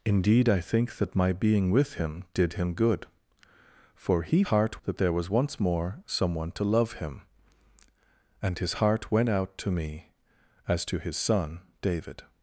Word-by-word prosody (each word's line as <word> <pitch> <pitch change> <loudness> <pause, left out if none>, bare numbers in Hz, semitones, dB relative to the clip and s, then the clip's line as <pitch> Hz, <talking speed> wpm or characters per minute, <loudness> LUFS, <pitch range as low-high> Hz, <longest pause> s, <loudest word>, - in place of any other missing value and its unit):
Indeed, 110 +4 +5
I 95 -5 +4
think 115 +7 -1
that - - -2
my 95 -1 +3
being 100 -1 +2
with 140 +6 +3
him 80 +2 -5
did 85 -3 +2
him 90 0 -2
good; 115 0 +1 0.9
for 90 -3 0
he 170 - +3
heart 110 - +1
that - - -4
there 90 -3 +2
was 85 +2 -2
once 135 +7 +1
more 90 - -1
someone 85 -2 -1
to 105 - -3
love 115 +2 +2
him, 75 -4 -9 1.2
and 90 -2 -2
his 90 -3 -1
heart 110 0 +1
went 115 +2 +3
out 95 -2 -1
to 100 - -3
me 80 -2 -4 0.6
as - - +1
to - - -2
his - - -6
son 85 -7 0 0.2
David. 85 -5 -4
95 Hz, 170 wpm, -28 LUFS, 85-110 Hz, 1.2 s, Indeed